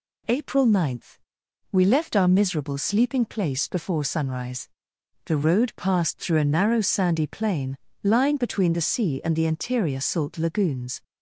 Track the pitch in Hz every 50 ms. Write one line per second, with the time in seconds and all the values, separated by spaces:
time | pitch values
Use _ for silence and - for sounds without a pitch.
0 | _ _ _ _ _ - 233 285 - - - 277 269 233 208 190 165 135 123 120
1 | _ - - _ _ _ _ _ _ _ _ _ _ _ - 185 185 190 233 294
2 | 330 - - 208 185 180 180 196 208 185 - 156 139 - 139 143 - - 202 208
3 | 247 - - 262 233 _ - 220 190 147 131 - - - - 175 - - 175 156
4 | 143 - - 160 143 135 127 127 123 123 127 - - _ _ _ _ _ _ _
5 | _ _ _ _ _ - 160 143 143 156 175 208 247 226 _ - - 190 190 180
6 | 165 - - _ - - 165 156 151 143 147 165 196 220 233 233 202 - - -
7 | 185 175 165 160 151 - - - 220 214 185 143 135 131 135 - - - - _
8 | - 196 214 247 269 294 294 277 254 - - - 185 170 165 170 160 - - -
9 | 226 165 135 - - 170 160 156 160 160 160 - - - 254 240 196 151 131 135
10 | - - - 170 147 143 - 165 160 165 - 214 202 165 135 127 123 123 - -
11 | _ _ _ _